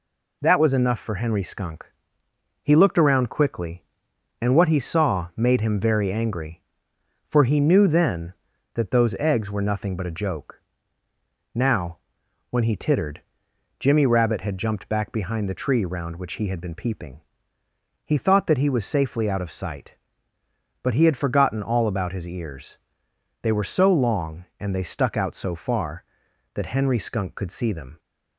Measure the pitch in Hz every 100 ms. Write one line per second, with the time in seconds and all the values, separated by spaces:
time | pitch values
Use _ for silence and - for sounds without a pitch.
0 | _ _ _ _ 147 175 151 131 123 120
1 | - 95 117 107 92 - 87 80 - _
2 | _ _ _ _ _ _ - 147 190 -
3 | 147 135 123 - 147 - 85 85 _ _
4 | _ _ _ _ 123 135 165 151 - 165
5 | 147 95 85 - 120 123 110 104 113 107
6 | 101 104 113 90 78 80 _ _ _ _
7 | _ _ _ 147 127 147 143 190 196 160
8 | 156 85 85 - _ _ _ - 110 127
9 | 120 107 156 123 101 101 101 101 101 90
10 | 90 82 98 80 - - _ _ _ _
11 | _ _ _ _ _ 117 135 110 85 82
12 | _ _ _ _ _ 123 113 104 - 127
13 | 76 73 _ _ _ _ _ _ 135 151
14 | 135 117 113 107 104 95 110 107 - 107
15 | 107 113 90 113 98 95 - 127 90 87
16 | 85 85 90 - 101 92 87 82 117 107
17 | 73 65 _ _ _ _ _ _ _ _
18 | _ 147 - 196 - 135 143 127 - 143
19 | 139 120 107 95 87 - 87 71 - _
20 | _ _ _ _ _ _ _ _ 127 117
21 | 165 143 135 139 139 110 101 120 113 95
22 | 90 92 85 90 80 67 - - _ _
23 | _ _ _ _ 113 107 98 - 190 175
24 | 120 104 80 80 87 _ 101 95 90 -
25 | 123 110 95 - 98 85 - 117 80 80
26 | _ _ _ _ _ - 85 131 135 120
27 | - 110 95 - 90 - 117 85 67 76
28 | _ _ _